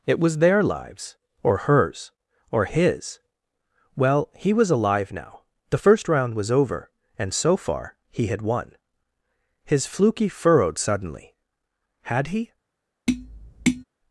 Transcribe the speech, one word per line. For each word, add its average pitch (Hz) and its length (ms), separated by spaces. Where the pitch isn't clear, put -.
It 135 140
was 160 200
their 185 240
lives, 78 540
or 104 140
hers, 123 540
or 107 140
his! - 540
Well, 139 400
he 202 180
was 214 180
alive 101 400
now, 87 300
the 131 80
first 208 320
round 131 280
was 104 160
over, 123 380
and 98 160
so 175 240
far - 380
he 117 180
had 98 140
won. 107 320
His 143 200
fluky 214 440
furrowed 123 480
suddenly. 98 560
Had 135 240
he? 220 240